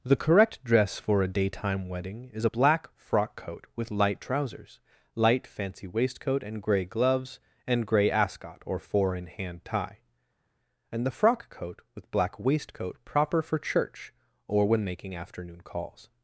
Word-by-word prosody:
The 135 +2 +5
correct 180 +4 +5
dress 115 -5 +4
for 105 -2 +2
a 95 - +2
daytime 95 0 -2
wedding 95 +8 -8
is 110 +1 +1
a 115 - +2
black 145 +7 +4
frock - - 0
coat - - -11
with 115 0 -5
light 100 -1 +1
trousers, 135 -1 -5 0.3
light 115 +3 +4
fancy 100 -1 -7
waistcoat 130 +6 -1
and 105 0 -8
gray 100 -2 +2
gloves 130 +6 0 0.3
and 120 -2 +1
gray 105 -1 +4
Ascot 105 -2 -1
or - - -2
four 95 -2 0
in 90 0 -8
hand 90 -1 -9
tie, - - -4 0.9
and 115 +2 -2
the 130 - -2
frock 235 +2 +3
coat 85 0 -10
with - - -15
black 90 +3 0
waistcoat 130 -6 -2
proper 150 +4 +2
for 155 0 -2
church - - -2 0.3
or 105 0 +3
when 110 +1 +3
making 95 0 -6
afternoon 85 0 -11
calls. 85 +6 -9
110 Hz, 165 wpm, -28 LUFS, 95-130 Hz, 0.9 s, The